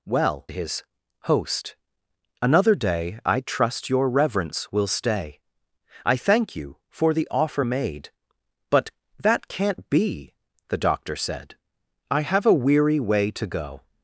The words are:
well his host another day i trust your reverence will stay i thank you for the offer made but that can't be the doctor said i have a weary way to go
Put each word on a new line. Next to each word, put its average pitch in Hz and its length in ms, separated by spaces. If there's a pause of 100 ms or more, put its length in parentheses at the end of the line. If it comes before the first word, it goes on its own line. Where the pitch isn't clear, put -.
well 104 440
his 80 340 (420)
host - 500 (680)
another 180 340
day 90 480
i 104 160
trust - 480
your 131 220
reverence 107 600
will 101 180
stay 95 520 (680)
i 127 120
thank 220 380
you 71 200 (140)
for 160 240
the 156 160
offer 139 340
made 120 480 (640)
but 135 180 (300)
that 226 280
can't - 400
be 131 460 (360)
the 98 80
doctor 76 380
said - 380 (580)
i 147 100
have 196 260
a 175 120
weary 147 400
way 104 300
to 107 160
go 73 380 (200)